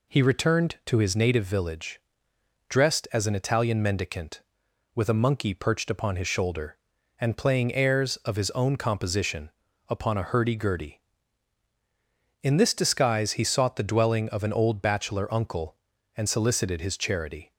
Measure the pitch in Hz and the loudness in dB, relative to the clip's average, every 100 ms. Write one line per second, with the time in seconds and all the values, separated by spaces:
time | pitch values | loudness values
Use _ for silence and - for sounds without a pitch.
0 | _ 151 131 127 160 165 165 - - 113 | _ 4 4 2 2 2 0 -4 0 2
1 | 101 101 117 123 95 101 85 80 - - | 2 2 4 2 0 -2 -2 -6 -12 -14
2 | _ _ _ _ _ _ _ 127 151 - | _ _ _ _ _ _ _ 4 4 2
3 | - 117 104 101 - 113 117 110 104 98 | -2 -2 0 -2 0 2 2 2 0 0
4 | - 92 80 - _ _ _ _ _ - | -4 -6 -10 -14 _ _ _ _ _ -2
5 | 110 110 123 143 107 92 - 110 - 107 | 2 4 2 2 -2 -2 -2 -2 -4 -4
6 | 107 92 92 - 90 82 76 - _ _ | -4 -4 -4 -2 -2 -4 -10 -14 _ _
7 | _ _ 117 107 139 131 120 131 135 135 | _ _ -4 -2 0 0 0 0 0 2
8 | 131 - - 104 98 127 127 139 120 104 | 0 -4 -4 -2 -2 0 0 0 -2 -2
9 | 92 95 92 80 76 _ _ _ _ 117 | 0 -2 -2 -6 -12 _ _ _ _ -4
10 | 117 101 90 123 117 110 104 87 76 - | -2 -2 0 0 0 0 -2 -2 -6 -14
11 | _ _ _ _ _ _ _ _ _ _ | _ _ _ _ _ _ _ _ _ _
12 | _ _ _ _ 139 147 240 - 170 - | _ _ _ _ 0 4 2 2 -2 2
13 | 127 110 107 - 110 - 127 - 104 110 | 2 2 0 -2 0 2 0 0 0 2
14 | 113 113 110 107 107 113 113 104 107 104 | 4 2 -2 -4 -2 2 2 2 0 0
15 | - 98 101 113 113 90 80 _ _ _ | -2 -4 -2 -2 -2 -4 -8 _ _ _
16 | _ - 107 117 110 117 104 80 92 - | _ -6 -2 0 0 0 -2 -4 -4 -6
17 | - 92 78 76 - | -4 -4 -4 -12 -16